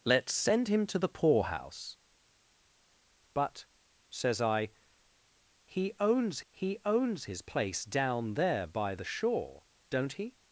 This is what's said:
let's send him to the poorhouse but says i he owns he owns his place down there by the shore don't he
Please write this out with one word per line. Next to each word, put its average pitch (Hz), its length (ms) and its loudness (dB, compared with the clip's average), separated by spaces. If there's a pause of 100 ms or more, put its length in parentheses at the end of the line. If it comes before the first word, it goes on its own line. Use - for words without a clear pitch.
let's 123 300 2
send 226 360 2
him 208 200 2
to 185 120 -4
the 170 100 0
poorhouse 92 880 0 (1400)
but - 320 -2 (440)
says 120 320 0
i 110 280 2 (960)
he 190 340 -2
owns 220 520 2
he 190 340 -4
owns 220 420 0
his 95 160 -8
place 101 440 -2
down 120 500 0
there 131 320 0
by 98 280 -2
the 95 100 -8
shore 85 580 -2 (260)
don't 135 240 -2
he 220 220 -8 (160)